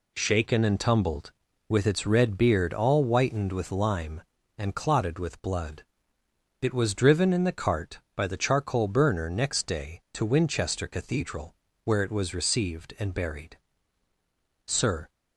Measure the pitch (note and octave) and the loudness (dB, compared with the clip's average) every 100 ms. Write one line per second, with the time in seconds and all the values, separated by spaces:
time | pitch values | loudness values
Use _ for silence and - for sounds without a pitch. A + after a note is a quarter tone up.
0 | _ - - A2 A2 A2+ A2 G2 - A2+ | _ -6 2 2 2 2 2 2 4 4
1 | F2 D2+ - _ _ _ _ A2 G#2 F#2+ | 2 -4 -10 _ _ _ _ 2 2 -2
2 | G#2 A2 A#2+ F#2+ A#2+ G2+ F2 G#2+ A#2 D3 | 2 4 4 4 4 4 2 0 2 2
3 | B2+ A#2+ B2+ A2 G2 F#2 F2 F#2+ G#2+ F#2+ | 2 2 2 0 -2 -2 -4 0 0 0
4 | D#2 D#2+ - _ _ - G2+ - - C#3+ | -4 -10 -14 _ _ -8 -6 -4 0 0
5 | F#2 D#2+ E2+ - F#2 F#2 D#2 D2+ - _ | 0 -6 -8 -6 -4 -4 -6 -12 -20 _
6 | _ _ _ _ _ _ B2+ B2 A2+ G2 | _ _ _ _ _ _ -4 0 -2 4
7 | C3 D#3 F#3 F3+ F3+ - - D#2+ F2 - | 4 6 4 2 0 0 -2 -2 -4 -16
8 | _ - G2 F#2 - C#3 - B2 G#2 A2 | _ -6 -4 -4 0 0 0 -2 0 2
9 | D3+ F2 D#2+ F#2 C#3 - - D#2+ C#2+ E2+ | 2 2 -2 -2 -2 -4 -4 -6 -8 -16
10 | _ - G#2+ C#3+ E3 - F2+ - E2 - | _ -6 0 2 2 0 -2 -4 -6 -8
11 | - A#2+ - E2 D#2+ _ _ _ - G#2+ | -4 -6 -4 -8 -12 _ _ _ 0 0
12 | G2 G#2+ F2+ F2+ - B2+ F#2 D#2+ - - | 2 -2 -2 -2 0 0 -2 -6 -14 -6
13 | G2 F#2 E2 D2+ D2+ - _ _ _ _ | -4 -2 -4 -6 -14 -20 _ _ _ _
14 | _ _ _ _ _ _ - - A#2+ E2 | _ _ _ _ _ _ -6 0 0 -2
15 | D#2+ _ _ | -10 _ _